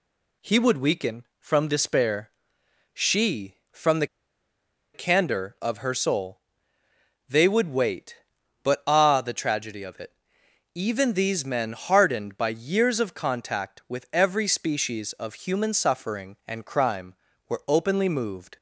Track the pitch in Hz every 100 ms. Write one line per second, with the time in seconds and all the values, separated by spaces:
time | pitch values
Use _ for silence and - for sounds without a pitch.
0 | _ _ _ _ - 220 240 151 143 170
1 | 120 113 - _ - 151 151 147 - 143
2 | 117 104 110 _ _ _ _ _ _ -
3 | - 202 226 123 98 _ _ - 160 160
4 | 151 _ _ _ _ _ _ _ _ -
5 | - 180 165 104 95 _ 113 107 131 127
6 | - 110 92 - _ _ _ _ _ _
7 | _ _ _ 139 180 220 175 131 120 92
8 | - - _ _ _ _ - 139 - 151
9 | 151 135 120 113 131 107 107 101 95 -
10 | 87 _ _ _ _ _ _ 175 202 226
11 | 269 190 190 190 135 123 113 113 - 196
12 | 180 117 101 - 113 113 123 196 247 220
13 | 208 - 147 123 - 107 98 - _ 123
14 | - 165 190 196 208 - 160 147 - 113
15 | 104 - 110 - - 196 220 208 156 131
16 | - 104 95 104 - 113 - 143 127 98
17 | 90 - _ _ _ 120 - 156 196 196
18 | 190 147 110 92 - -